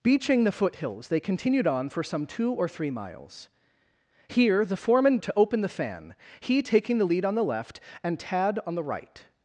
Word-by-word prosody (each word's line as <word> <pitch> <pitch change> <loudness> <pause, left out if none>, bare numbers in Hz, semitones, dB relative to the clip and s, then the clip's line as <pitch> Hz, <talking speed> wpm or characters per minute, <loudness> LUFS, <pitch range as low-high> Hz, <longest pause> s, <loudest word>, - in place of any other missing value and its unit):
Beaching 265 -1 +4
the 205 - +3
foothills, 190 -1 -4
they 160 - +2
continued 250 - 0
on 130 +1 0
for 165 +3 -4
some 160 -1 -4
two 230 +10 -2
or 205 -8 -1
three 155 -2 -5
miles. 95 - -12 0.8
Here 215 -4 +4
the 195 -2 -3
foreman 255 +6 +5
to - - -5
open 210 +2 +4
the 195 - -1
fan, - - -8 0.3
he 260 +2 +2
taking 230 -1 +2
the 205 - +3
lead 180 +2 +1
on 195 +2 0
the 225 -1 +2
left 110 - -5 0.2
and 170 -2 -3
Tad 195 +4 -1
on 170 - -4
the 170 - -3
right. 140 - -9
200 Hz, 195 wpm, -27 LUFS, 165-235 Hz, 0.8 s, foreman